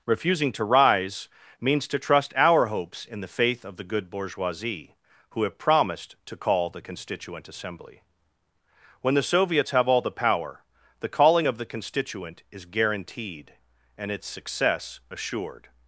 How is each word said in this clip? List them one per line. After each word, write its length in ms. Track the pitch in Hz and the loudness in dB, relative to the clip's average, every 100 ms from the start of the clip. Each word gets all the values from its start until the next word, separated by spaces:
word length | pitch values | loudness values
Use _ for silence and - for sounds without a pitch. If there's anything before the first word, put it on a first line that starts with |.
Refusing 460 | - 110 170 175 143 | 0 0 2 0 0
to 100 | 110 | -2
rise 640 | 107 127 135 101 95 98 - _ - - | 4 6 6 4 0 -8 -14 _ -20 -4
means 280 | 123 147 - | 0 0 -2
to 120 | 139 | -6
trust 340 | - 143 139 | 4 4 4
our 320 | 131 156 165 113 | 4 6 6 4
hopes 380 | 104 85 - | -2 -6 -12
in 160 | - 107 | -12 -10
the 60 | 92 | -8
faith 360 | - 120 123 | 0 0 0
of 140 | 101 95 | -10 -12
the 60 | |
good 260 | 92 107 90 | -4 -4 -4
bourgeoisie, 880 | 98 95 98 90 85 117 92 71 _ _ _ _ | -8 -8 -4 -4 -4 -8 -8 -14 _ _ _ _
who 120 | 113 | -2
have 160 | 104 - | -2 -2
'promised' 560 | - 156 107 82 - - | 2 4 2 -4 -12 -20
to 100 | - | -16
call 360 | - - 95 87 | -6 0 0 0
the 100 | 87 | -6
Constituent 680 | - 90 - 92 - 82 - | -12 -14 -10 -12 -10 -14 -14
Assembly. 540 | - 95 85 - - _ _ _ _ _ _ _ _ _ _ | -14 -12 -12 -18 -20 _ _ _ _ _ _ _ _ _ _
When 120 | 127 | 2
the 100 | 143 | 2
Soviets 480 | - 175 185 156 135 | 2 2 2 0 2
have 160 | 135 123 | 2 4
all 140 | 127 | 2
the 100 | 120 | 2
power, 520 | 98 117 92 76 - _ _ _ _ | -2 0 0 -2 -12 _ _ _ _
the 100 | 110 | -8
calling 380 | - 147 170 | 4 6 6
of 120 | 151 117 | 0 -2
the 80 | |
Constituent 800 | 117 117 - 139 131 104 87 85 _ | -8 -8 -6 -6 -6 -8 -10 -14 _
is 140 | 101 | -18
guaranteed, 920 | 87 104 110 104 90 - 107 78 71 _ _ _ _ - | -8 0 2 0 -6 -12 -10 -12 -16 _ _ _ _ -10
and 140 | 101 | -8
its 160 | 101 - | -6 -8
success 760 | - - - 131 82 - - _ | -12 -12 0 0 0 -6 -16 _
assured. 580 | 92 - 117 85 60 - _ | -12 -6 -6 -6 -10 -20 _